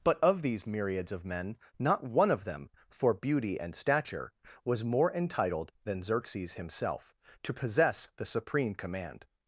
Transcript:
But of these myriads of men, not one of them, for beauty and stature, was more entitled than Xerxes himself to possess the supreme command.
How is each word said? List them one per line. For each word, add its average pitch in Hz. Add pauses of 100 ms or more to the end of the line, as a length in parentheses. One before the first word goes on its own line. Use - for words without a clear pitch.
But 165
of 185
these 120
myriads 98
of 90
men, 90 (200)
not 147
one 139
of 107
them, 73 (200)
for 120
beauty 117
and 85
stature, 117 (320)
was 120
more 120
entitled 101 (120)
than 98
Xerxes 104
himself 87 (300)
to 139
possess 127
the -
supreme 120
command. 90 (220)